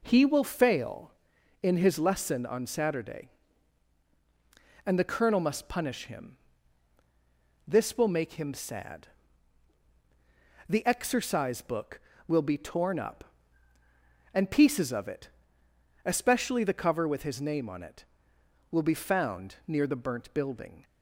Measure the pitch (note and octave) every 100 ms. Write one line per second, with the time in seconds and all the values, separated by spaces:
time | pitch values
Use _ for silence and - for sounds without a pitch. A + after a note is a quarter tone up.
0 | - A#3+ C#4 C#4+ C4 - B3 E3 A2+ -
1 | E3 _ _ _ _ _ F#3 F3 F#3+ D#3
2 | E3 F#3+ - C3+ B2 B2 A#2+ - D#3 C#3
3 | G2+ - - _ _ _ _ _ _ _
4 | _ _ _ _ _ - _ - - F3+
5 | F3+ - A3+ G#3 D#3 C3+ - F3+ D3+ A#2+
6 | - G#2 - B2+ _ _ _ _ _ _
7 | _ _ _ _ _ _ - G3 A3 -
8 | A3+ E3 D#3+ - D3 C3 - G#2+ - D#2+
9 | - _ _ _ _ _ _ _ _ _
10 | _ _ _ _ _ - - G#3+ A#3+ B3
11 | - B3 - D#3+ C3 A#2+ - A2+ - -
12 | _ - - E3 C#3+ C#3+ - E3+ F3+ E3+
13 | G#2 - - _ _ _ _ _ _ _
14 | _ _ _ F#3+ G3 - D4 - C#3 A2+
15 | G2+ - - _ _ _ _ _ _ _
16 | - - - B3 - B3 G3+ F#3 F3 D#3+
17 | E3 C#3+ D#3 A#2+ D3 D3+ A2+ F2+ E2+ -
18 | - _ _ _ _ _ _ E3 D#3+ D#3
19 | - F#3+ C3+ F2+ F#2+ - - D3+ C#3+ C3
20 | B2 A#2+ - D#3 C#3 A#2 - F2 _ _